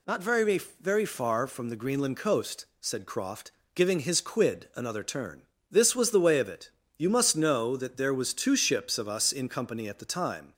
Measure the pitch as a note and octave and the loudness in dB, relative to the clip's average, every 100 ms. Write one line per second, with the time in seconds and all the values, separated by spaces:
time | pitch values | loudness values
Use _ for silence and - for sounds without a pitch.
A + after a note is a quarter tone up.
0 | - A3 F#3 A#3 G#3+ F#3 - - E3+ G#3+ | -4 -4 0 2 4 2 -2 -8 0 0
1 | G3 - A#2 A2+ C3 - A#2+ A2+ B2+ C#3 | 0 -2 0 2 0 -4 -8 -6 -4 -2
2 | C#3 B2 G#3+ E3 - - - _ - A2 | -2 -2 2 2 0 -12 -16 _ -6 -6
3 | F#2 A#2 F#2+ A2 - _ _ - F3+ F3+ | -6 -6 -6 -8 -16 _ _ 0 2 2
4 | C#3 E3 - A3+ D#3+ F2 - - A#2+ G#2+ | 0 -2 -2 2 2 2 -10 -8 -4 -4
5 | - C#3+ G#2 C2+ _ _ _ F#3 A#3 B3+ | -6 -6 -8 -12 _ _ _ 4 4 4
6 | A3 G3+ E3+ D3 G2+ E2 - _ _ _ | 2 6 6 4 0 -6 -18 _ _ _
7 | F3 A#3+ A3+ D#3 D#3 C3 A2+ C3 B2+ - | 0 4 2 4 2 2 0 -2 -6 -2
8 | C3+ C3 B2 - B3+ C4+ - A#2 - - | 0 0 -2 -2 0 2 2 0 -2 -6
9 | G#2 G#2+ - C#3+ B2+ - A#2+ A2+ G#2+ - | -4 -2 -2 -2 -6 -6 -6 -6 -8 -10
10 | - F3 D#3+ E2+ C#2+ | -8 -4 -4 -6 -12